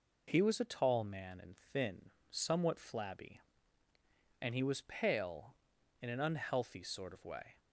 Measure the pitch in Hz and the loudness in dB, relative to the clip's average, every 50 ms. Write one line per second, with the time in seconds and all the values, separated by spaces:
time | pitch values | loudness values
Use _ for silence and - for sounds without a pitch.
0 | _ _ _ _ _ - - 160 196 220 214 - 165 _ - - 139 131 123 117 | _ _ _ _ _ 2 4 6 6 6 4 2 -2 _ 0 4 4 6 6 4
1 | 110 101 98 95 95 92 92 90 92 90 92 - - - - 139 131 104 90 90 | 2 -2 -6 -6 -8 -8 -10 -12 -14 -16 -18 -18 -20 -2 0 2 2 2 0 -6
2 | - - _ _ _ _ - - - - 165 175 175 165 - - - - - 117 | -14 -20 _ _ _ _ -6 -6 0 2 2 4 4 2 2 0 -8 -6 -4 -4
3 | 104 98 92 - - - - - _ _ _ _ _ _ _ _ _ _ _ _ | -4 -4 -6 -10 -12 -16 -16 -20 _ _ _ _ _ _ _ _ _ _ _ _
4 | _ _ _ _ _ _ _ _ - 123 117 127 131 135 135 - - - - - | _ _ _ _ _ _ _ _ -4 -2 0 0 0 0 0 -2 -6 -10 -6 0
5 | - 208 147 110 95 90 85 76 - - - _ _ _ _ _ _ _ _ _ | 2 2 2 2 0 -2 -6 -8 -12 -16 -20 _ _ _ _ _ _ _ _ _
6 | - 120 120 127 147 160 165 135 - - - 127 120 - - 92 90 - - - | -6 -4 -2 0 0 0 0 -2 -2 0 0 0 0 0 -8 -12 -8 -8 -8 -6
7 | 95 90 92 92 - 82 78 58 50 - - _ _ _ | -8 -10 -10 -12 -10 -8 -8 -8 -10 -12 -20 _ _ _